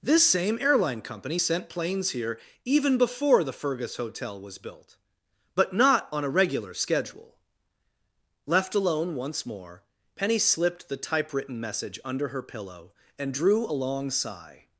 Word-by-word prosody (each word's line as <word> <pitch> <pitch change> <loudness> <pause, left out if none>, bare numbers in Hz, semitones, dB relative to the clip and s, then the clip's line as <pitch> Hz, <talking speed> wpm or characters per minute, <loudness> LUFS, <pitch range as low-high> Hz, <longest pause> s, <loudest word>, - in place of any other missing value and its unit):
"This 325 +4 +7
same 205 - +4
airline 255 - +3
company 160 +6 -5
sent 170 0 0
planes 185 +2 -2
here 115 -2 -4 0.3
even 280 0 +3
before 245 - +4
the 130 - -6
Fergus 130 -5 -5
hotel 110 -4 -7
was 100 -1 -12
built, - - -16 0.6
but - - +2
not 245 +4 +5
on 150 -1 -2
a 140 - -1
regular 175 - +1
schedule." - - -3 1.1
Left 185 +5 +2
alone 175 -5 0
once 135 +5 -5
more, 95 -5 -12 0.3
Penny 225 +3 +1
slipped 175 -4 +2
the 140 - -4
typewritten 140 -4 -3
message 110 -2 -5
under 130 +2 -3
her 135 -1 -6
pillow 90 -8 -13 0.3
and 140 -1 -4
drew 195 - +3
a 220 - -5
long 135 0 -3
sigh. 130 - -4
155 Hz, 150 wpm, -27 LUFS, 125-195 Hz, 1.1 s, This